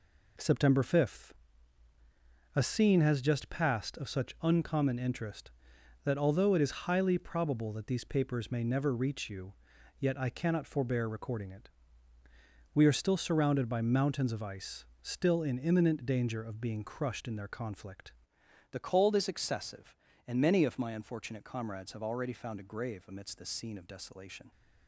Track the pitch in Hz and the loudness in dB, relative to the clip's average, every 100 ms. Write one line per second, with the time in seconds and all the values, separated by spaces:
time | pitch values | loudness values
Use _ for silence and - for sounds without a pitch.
0 | _ _ _ - - 127 139 135 127 175 | _ _ _ -6 0 4 6 4 6 4
1 | 123 - - - - - - _ - _ | 4 -4 -20 -20 -20 -20 -20 _ -20 _
2 | - _ - - _ 139 123 - 214 185 | -20 _ -20 -20 _ -2 0 4 6 8
3 | 151 143 131 151 - - 160 113 - - | 6 4 2 0 -2 -2 0 0 -4 -8
4 | 127 143 - - 165 170 156 156 143 120 | -4 -2 -4 -2 2 2 2 0 2 0
5 | 127 120 110 - - - - - - - | -2 -4 -8 -10 -18 -20 -20 -20 -20 -6
6 | - 139 147 151 202 185 139 - - 180 | -2 2 2 4 4 4 2 0 0 2
7 | 190 180 - 170 165 120 110 107 104 123 | 2 0 0 -2 -2 -2 -4 -6 -4 -4
8 | - 139 131 123 110 120 117 135 143 120 | 0 -2 0 -4 -4 -2 0 0 0 0
9 | 131 143 - 98 95 - _ - - _ | -2 -4 -8 -8 -10 -16 _ -20 -20 _
10 | 135 131 127 - 170 160 131 147 123 123 | -4 -2 -4 -2 0 0 -2 -4 0 0
11 | 113 110 - 117 98 95 - _ _ - | -2 -4 -6 -6 -6 -12 -20 _ _ -20
12 | _ - - - - - - 147 151 131 | _ -20 -20 -20 -20 -20 -2 6 6 6
13 | - 190 - 160 147 139 120 117 113 131 | 0 0 0 2 4 2 0 0 2 2
14 | 143 139 127 110 104 98 - - - - | 2 0 -2 -2 -6 -8 -12 -12 -16 -16
15 | - - 180 170 151 123 151 180 170 156 | -12 -2 2 2 0 -2 4 6 6 2
16 | 123 127 120 110 113 110 120 107 104 - | 0 0 0 -2 -8 -6 -4 -4 -8 -6
17 | 143 - 123 107 101 - 113 101 98 92 | -6 -4 -8 -8 -8 -8 -8 -8 -12 -16
18 | - - _ _ _ - _ 131 - 185 | -20 -20 _ _ _ -20 _ -10 2 4
19 | 208 208 190 - - 117 - - - _ | 4 2 -2 -4 -4 -4 -6 -14 -20 _
20 | _ _ - 120 151 196 139 - 117 110 | _ _ -4 2 4 6 4 0 -6 -6
21 | - 117 - 113 - 131 113 95 95 107 | -10 -12 -10 -14 -10 -8 -6 -8 -10 -6
22 | 110 120 123 120 117 104 98 107 123 95 | -4 -4 -4 -6 -8 -10 -8 -6 -6 -6
23 | - 98 98 - 92 - 117 101 90 95 | -10 -12 -12 -12 -8 -8 -8 -10 -12 -14
24 | - 95 95 - - _ _ _ | -14 -14 -14 -16 -18 _ _ _